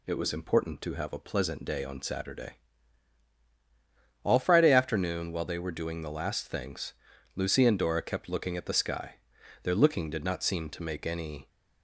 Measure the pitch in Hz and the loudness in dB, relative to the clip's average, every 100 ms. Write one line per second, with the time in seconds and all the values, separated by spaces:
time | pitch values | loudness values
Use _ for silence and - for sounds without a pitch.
0 | - 85 85 80 - - - 73 - 76 | -4 -4 -2 -4 2 2 2 -6 -6 -4
1 | 76 73 - 101 87 73 71 71 67 67 | -4 -6 -4 -2 0 -2 -4 -4 -4 -6
2 | - 67 67 67 - - _ _ _ _ | -6 -6 -6 -10 -12 -14 _ _ _ _
3 | _ _ _ _ _ _ _ _ _ _ | _ _ _ _ _ _ _ _ _ _
4 | _ _ - 127 - 170 165 131 127 104 | _ _ 4 4 6 8 8 6 4 0
5 | 87 85 85 82 85 87 90 82 80 82 | 2 -2 -2 -4 -2 -2 -4 -4 -4 -4
6 | 78 78 90 107 - 69 65 - - _ | -4 -4 -2 -4 -6 -6 -6 -10 -12 _
7 | _ - _ - 95 - 123 101 82 82 | _ -20 _ -2 2 6 6 6 2 0
8 | - 92 - 90 90 87 - 87 - - | -2 -6 -4 -4 -2 -4 -2 -2 -2 -4
9 | - - _ _ - - 90 90 151 123 | -8 -16 _ _ -20 -8 -2 4 4 2
10 | 80 78 87 90 - 90 80 - 82 78 | -4 -4 -4 -2 -2 -2 -4 -6 -6 -4
11 | 82 85 78 73 - _ _ _ | -4 -4 -6 -10 -14 _ _ _